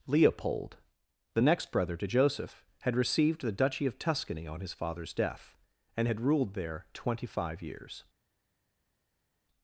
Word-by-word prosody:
LEOPOLD, 150 +4 +3 0.6
the 115 - +5
next 160 +6 +4
brother 90 -2 +1
to 100 - -3
Joseph, 135 +7 +2 0.2
had 125 -2 +1
received 155 +6 +3
the 115 - -1
duchy 135 +6 +1
of 125 -5 -2
Tuscany 110 - -2
on 80 +4 -8
his 95 -2 -6
father's 85 -1 -6
death, - - -3 0.4
and 115 +1 +2
had 115 -2 0
ruled 130 -5 +2
there 80 -5 -6
twenty - - -3
five - - -5
years. - - -10
120 Hz, 145 wpm, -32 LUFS, 90-140 Hz, 0.6 s, the